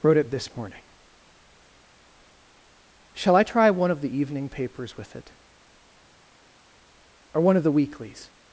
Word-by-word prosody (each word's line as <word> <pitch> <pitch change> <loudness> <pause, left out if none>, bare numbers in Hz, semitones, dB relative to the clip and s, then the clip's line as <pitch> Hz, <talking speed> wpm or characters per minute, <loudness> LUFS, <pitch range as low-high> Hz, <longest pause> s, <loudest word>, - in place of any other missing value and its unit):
'Wrote 155 0 +5
it 150 - 0
this 135 -2 -7
morning. 110 -8 -13 2.3
Shall 180 -3 +2
I 195 - +7
try 220 0 +4
one 180 -3 +1
of 160 -5 -5
the 140 -2 -6
evening 140 -1 -5
papers 125 -2 -10
with - - -17
it, - - -18 2.0
or 155 - 0
one 190 +2 +5
of 180 - +1
the 160 - +2
weeklies? 140 -7 -4
150 Hz, 135 wpm, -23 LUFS, 135-180 Hz, 2.3 s, I